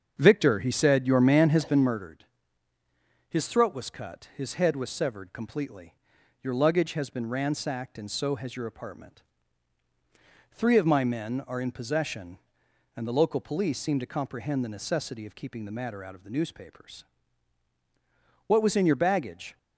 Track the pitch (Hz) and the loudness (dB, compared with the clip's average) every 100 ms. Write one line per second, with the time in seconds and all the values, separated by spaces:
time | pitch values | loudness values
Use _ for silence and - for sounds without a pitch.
0 | _ - 151 208 147 101 120 - 151 135 | _ 6 6 8 4 2 -2 2 4 4
1 | 131 131 127 147 160 156 - 143 131 110 | 4 4 6 6 6 4 2 2 2 -2
2 | 87 78 _ _ _ _ _ _ _ _ | -10 -18 _ _ _ _ _ _ _ _
3 | _ _ _ 165 - 233 226 131 - - | _ _ _ -4 0 2 2 0 -12 -12
4 | 101 - - - 131 - 175 143 123 - | -14 -14 -18 -10 -8 0 0 0 -8 -4
5 | 151 104 92 - 113 147 135 101 82 _ | -4 -4 -14 -12 -10 -8 -8 -10 -20 _
6 | _ _ _ _ 131 123 151 175 165 156 | _ _ _ _ -6 2 2 2 -2 -4
7 | 139 131 117 127 143 147 151 127 131 - | -6 -6 -6 -4 -2 -4 -4 -8 -10 -12
8 | 104 - 143 139 131 127 113 - 113 87 | -10 -6 -4 -4 -8 -8 -10 -10 -14 -14
9 | 82 _ _ _ _ _ _ _ _ _ | -20 _ _ _ _ _ _ _ _ _
10 | _ _ _ _ _ - 226 233 160 143 | _ _ _ _ _ -2 4 4 6 4
11 | 123 120 110 127 127 127 127 123 117 151 | 2 -2 -4 -6 -6 -6 -6 -8 -4 -4
12 | 147 110 90 92 _ _ _ _ _ - | -4 -8 -14 -18 _ _ _ _ _ -10
13 | 113 127 156 131 - 151 196 127 - 139 | -2 2 2 0 -6 -4 -2 -2 -2 -2
14 | 123 151 131 120 151 139 120 104 - 165 | -2 -6 -6 -8 -4 -4 -4 -8 -4 -4
15 | - 113 107 - 135 117 104 110 123 101 | -4 -12 -14 -12 -12 -10 -10 -8 -8 -10
16 | 95 95 101 131 165 - 85 - - - | -14 -16 -8 -4 -4 -8 -20 -20 -20 -20
17 | _ _ _ _ _ _ _ _ _ _ | _ _ _ _ _ _ _ _ _ _
18 | _ _ _ _ _ 220 214 202 180 131 | _ _ _ _ _ 4 4 4 2 4
19 | 175 196 117 87 - _ _ | 2 0 -4 -14 -20 _ _